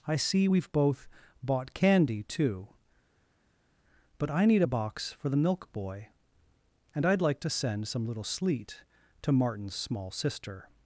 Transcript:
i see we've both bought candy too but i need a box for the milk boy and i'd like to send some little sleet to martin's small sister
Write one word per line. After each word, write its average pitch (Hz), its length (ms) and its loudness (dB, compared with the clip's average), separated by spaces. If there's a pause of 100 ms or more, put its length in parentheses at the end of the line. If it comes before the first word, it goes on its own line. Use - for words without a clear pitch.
i 156 80 0
see 190 320 2
we've 190 260 2
both 143 360 0 (360)
bought 131 300 -2
candy 156 500 4
too 104 440 -2 (1500)
but 147 120 -4
i 165 140 2
need 220 180 6
a 170 60 6
box 113 520 -4
for 143 100 -6
the 135 80 0
milk 170 360 0
boy 98 360 -8 (880)
and 147 120 0
i'd 185 160 2
like 147 180 0
to 165 100 -4
send 107 380 -4
some 117 180 -4
little 110 180 -6
sleet - 600 -4 (380)
to 147 100 2
martin's 110 420 0
small 98 380 -6
sister - 560 -8 (180)